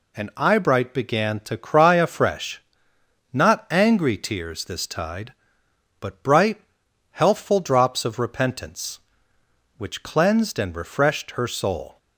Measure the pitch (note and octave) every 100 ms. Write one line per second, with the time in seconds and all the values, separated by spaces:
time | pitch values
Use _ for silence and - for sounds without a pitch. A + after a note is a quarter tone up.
0 | _ - G#2+ - D#3 G#3+ F3 B2+ B2+ C#3
1 | G#2+ A2+ G#2+ G#2+ - A#2 - D#3 E3 F3
2 | E3 - A2+ D2+ - - _ _ _ _
3 | _ _ _ B2+ F3+ A3 _ E3 A3 A3
4 | D3 G2 - G2 E2 D#2+ - F2 - -
5 | E2 F2 A2+ _ _ _ _ _ _ _
6 | G2+ _ C3+ D3+ G#3+ G#3 _ _ _ _
7 | _ - E3 G#3 - G3+ E3 B2+ B2+ -
8 | B2 A2 A#2 - C3 - D#2+ - - -
9 | _ _ _ _ _ _ _ _ G2+ -
10 | - D#3 F#3 A3 A3 - G2 E2 E2+ -
11 | C#3+ D3 - - A#2+ - G#2 E2 C2+ _
12 | _